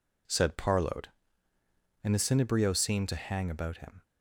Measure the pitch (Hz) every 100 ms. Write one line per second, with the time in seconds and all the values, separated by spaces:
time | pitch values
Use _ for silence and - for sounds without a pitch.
0 | _ _ _ - 85 - - 95 80 -
1 | - _ _ _ _ _ _ _ _ _
2 | 110 104 - 131 117 113 104 92 - 101
3 | 98 98 - 98 90 80 82 82 - 92
4 | _ _